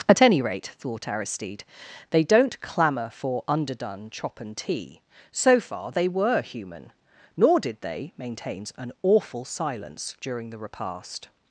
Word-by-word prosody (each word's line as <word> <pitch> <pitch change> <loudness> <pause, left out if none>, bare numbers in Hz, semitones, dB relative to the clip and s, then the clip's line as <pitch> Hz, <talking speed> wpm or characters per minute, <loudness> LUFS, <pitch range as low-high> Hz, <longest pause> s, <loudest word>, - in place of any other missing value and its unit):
At 205 - +9
any 220 - +9
rate, 95 -6 -4
thought 115 -5 -7
Aristide, 100 -1 -5 0.5
they 160 -1 +5
don't 225 - +5
clamour 145 - +1
for 125 +1 -4
underdone 130 -9 -3
chop - - -8
and 110 -2 -11
tea. - - -5 0.3
So 255 -1 +6
far - - -9
they 175 -1 +2
were 195 +6 +2
human. 95 -8 -12 0.5
Nor - - +7
did - - -5
they - - -7
maintains 110 -4 -8
an 125 -1 -9
awful 185 - +3
silence 125 - -6
during 120 -3 -6
the 115 - -12
repast. 110 -1 -9
125 Hz, 145 wpm, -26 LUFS, 110-175 Hz, 0.5 s, At